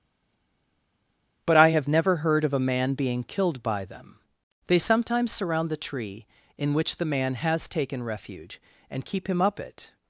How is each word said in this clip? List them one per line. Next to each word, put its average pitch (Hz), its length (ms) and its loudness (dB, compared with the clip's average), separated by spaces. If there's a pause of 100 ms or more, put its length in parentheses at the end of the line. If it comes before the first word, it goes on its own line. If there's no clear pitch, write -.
(1400)
But 165 120 6
I 156 160 10
have 151 160 2
never 165 300 4
heard 156 260 2
of 143 100 0
a 139 60 2
man 131 340 0
being 123 300 -2
killed 160 400 -2
by 104 220 -2
them. - 340 -20 (480)
They 175 120 4
sometimes 233 520 0
surround 165 380 -2
the 156 80 -2
tree 113 500 -8 (300)
in 143 160 0
which 156 240 -2
the 175 80 -2
man 131 300 0
has 160 320 -2
taken 135 360 -4
refuge 104 580 -10 (280)
and 135 160 -6
keep 190 220 -6
him 180 140 0
up 202 180 0
it. - 320 -14 (180)